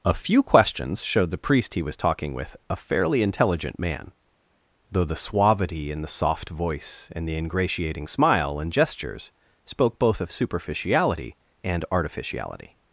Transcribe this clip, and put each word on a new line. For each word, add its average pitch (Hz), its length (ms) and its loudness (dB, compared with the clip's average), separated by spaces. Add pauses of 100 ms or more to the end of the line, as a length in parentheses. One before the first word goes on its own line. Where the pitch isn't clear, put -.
A 90 120 4
few 240 260 2
questions 90 640 4
showed 92 260 2
the 82 80 -4
priest - 380 0
he 87 80 -2
was 73 120 -4
talking 78 380 -2
with 64 240 -8 (140)
a - 40 0
fairly 151 460 2
intelligent 95 580 0
man, - 340 -6 (760)
though 92 140 2
the 78 100 -2
suavity 95 760 0
in 78 120 -4
the 78 40 -4
soft - 440 0
voice 80 640 -4
and 85 120 -4
the 80 100 -2
ingratiating 80 720 -2
smile 80 520 2
and 80 120 -4
gestures 87 600 -2 (340)
spoke - 320 0
both 113 240 2
of 87 100 -4
superficiality 90 1040 -2 (260)
and 87 300 -2
artificiality. 50 840 -6 (160)